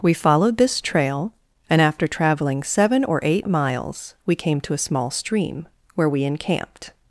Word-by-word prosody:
We 170 -2 +4
followed 165 +10 +3
this 250 +1 +3
trail, 145 +5 -1 0.4
and 160 - +5
after 155 +1 +3
traveling 150 -3 0
seven 215 - +3
or 160 - 0
eight 160 +9 0
miles, 145 -10 -3
we 175 - +2
came 155 -4 -2
to 150 - -5
a - - -2
small 130 -3 -2
stream, 170 -5 -3 0.3
where 165 -5 +2
we 140 -1 -1
encamped. 145 +2 -4
155 Hz, 170 wpm, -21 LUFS, 145-185 Hz, 0.4 s, and